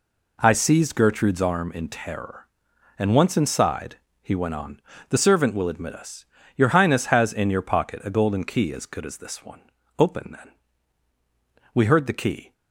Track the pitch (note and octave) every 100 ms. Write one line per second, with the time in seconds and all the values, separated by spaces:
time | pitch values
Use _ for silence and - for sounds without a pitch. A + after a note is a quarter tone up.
0 | _ _ _ _ A2+ A2 - D#3+ D#3+ -
1 | A2 G#2 G#2+ F2+ F2+ E2+ E2+ E2+ E2 -
2 | - - - - _ _ _ _ _ -
3 | G2+ A#2+ F3+ - D3 - F#2+ C2+ - -
4 | _ _ - F#2+ E2+ D#2 C#2+ D2 _ -
5 | - C3+ G3+ F#3+ C3+ G2+ F2 D#2+ E2 -
6 | - - _ _ _ - B2+ F3 G3 B2+
7 | - A#2+ A2+ A2 G2+ F#2+ - F2 D#2 -
8 | G#2 A2 G#2+ G2 F2 C3 E2+ C2 - -
9 | D2+ - - - - - _ _ _ -
10 | E3 - - - - _ _ _ _ _
11 | _ _ _ _ _ _ _ A#2+ A2 D#3
12 | C3 - A2 - - _ _